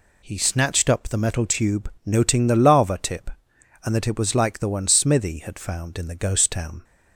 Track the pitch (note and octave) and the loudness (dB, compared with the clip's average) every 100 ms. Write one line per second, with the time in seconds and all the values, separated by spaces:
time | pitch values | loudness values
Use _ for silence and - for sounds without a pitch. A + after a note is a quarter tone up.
0 | _ _ - G2+ - B2+ C#3 - - A#2+ | _ _ -12 -4 -2 0 0 2 2 0
1 | - A2 A2 A#2+ A2+ - G#2+ G#2 - - | 0 -2 0 0 -2 0 0 0 -4 -10
2 | - A2 A#2 B2 A#2+ A#2 C3 D3 G2+ F#2 | 0 2 2 2 4 6 6 6 4 -2
3 | - F2 - - _ _ _ _ - A2+ | -6 -8 -10 -12 _ _ _ _ -2 -2
4 | A#2+ A2 G#2 B2 A2 - G#2+ G2+ F#2+ - | -2 -2 -2 0 0 -2 -4 -2 2 2
5 | C#3 C#3+ G2 D#2+ - - - E2+ E2+ E2+ | 4 2 0 -8 -12 -10 -8 -8 -8 -10
6 | E2 E2+ G2 F#2+ - F#2 D#2+ D#2+ - _ | -10 -4 -2 0 0 -2 -8 -12 -18 _
7 | _ | _